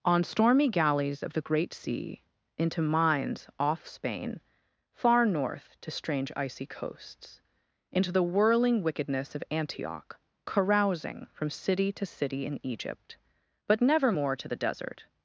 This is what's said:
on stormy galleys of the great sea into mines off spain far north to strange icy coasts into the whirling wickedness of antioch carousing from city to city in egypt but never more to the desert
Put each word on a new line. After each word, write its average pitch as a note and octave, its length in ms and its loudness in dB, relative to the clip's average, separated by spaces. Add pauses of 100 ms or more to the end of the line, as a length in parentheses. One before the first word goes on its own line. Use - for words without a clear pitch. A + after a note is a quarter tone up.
on F3 200 4
stormy B3+ 440 4
galleys D3 540 2
of - 120 -6
the D#3+ 80 0
great D#3 340 -2
sea - 500 -6 (340)
into E3 240 0
mines D3+ 680 0 (100)
off D3+ 260 0
spain - 540 -6 (540)
far A#3+ 340 4
north D3 540 -2
to - 100 -10
strange C#3 460 -4
icy C3+ 300 -4
coasts - 760 -12 (500)
into F3 220 0
the F#3 100 4
whirling A3 580 4
wickedness C#3+ 540 -2
of C#3 160 -6
antioch A2 720 -6 (240)
carousing G3 880 0
from D3+ 180 -2
city G3 400 0
to G3 160 -6
city C3+ 400 -4
in C#3+ 160 -6
egypt - 540 -8 (500)
but A3 140 2
never C4 320 4
more C#3+ 260 0
to - 140 -12
the A#2+ 60 -2
desert - 500 -4 (180)